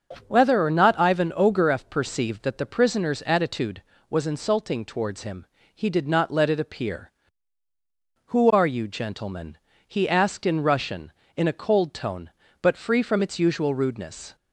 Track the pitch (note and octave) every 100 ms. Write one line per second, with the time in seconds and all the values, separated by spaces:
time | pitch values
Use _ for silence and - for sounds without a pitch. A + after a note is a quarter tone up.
0 | _ - _ A3 B3+ A#3 D#3 D#3+ G3+ A3
1 | F3 F3+ E3 E3 G3+ F#3+ D#3+ C3 _ D#3
2 | B2+ - A2+ G#2+ C3+ - C#3+ - A#3+ A3
3 | E3 C#3 - E3+ E3 - A2+ F#2 _ _
4 | _ D#3+ D3+ D3+ - G#3+ - C3 G#2+ B2
5 | G#2+ G2 A2 F#2 - _ _ _ G#3+ F3
6 | C#3 E3 D#3+ D3+ D3+ D3+ D3 - A#2 E2+
7 | - _ _ _ _ _ _ _ _ _
8 | _ _ _ A#3+ A#3 G#3 E3+ B2 G#2+ -
9 | A2 G2 G2+ F2+ E2 D#2 _ _ _ G3+
10 | F#3+ F3+ G3 - F3+ D#3+ D3 C#3 - F#2
11 | D#2 _ _ - E3 - - G#3 E3+ -
12 | A2+ F#2 E2+ _ _ _ F3 - - A#3
13 | A#3 G3+ G3 - E3+ D#3+ D3 C3+ C3+ A2+
14 | E2 - - _ _